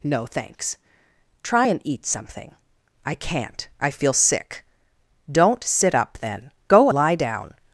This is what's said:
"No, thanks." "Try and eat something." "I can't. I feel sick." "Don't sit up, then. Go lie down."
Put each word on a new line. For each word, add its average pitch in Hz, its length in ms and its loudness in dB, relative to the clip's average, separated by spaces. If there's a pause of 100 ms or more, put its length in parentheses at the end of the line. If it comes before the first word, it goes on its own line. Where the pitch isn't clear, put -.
"No, 135 220 -2
thanks." - 520 -10 (640)
"Try 240 240 2
and 208 180 0
eat 139 240 -8
something." - 480 -10 (500)
"I 147 100 -4
can't. - 520 -6 (140)
I 143 100 -2
feel 139 220 0
sick." - 520 -2 (640)
"Don't 175 360 2
sit - 280 0
up, - 260 -2
then. 107 340 -10 (160)
Go 240 240 8
lie 151 220 2
down." 113 400 -6 (180)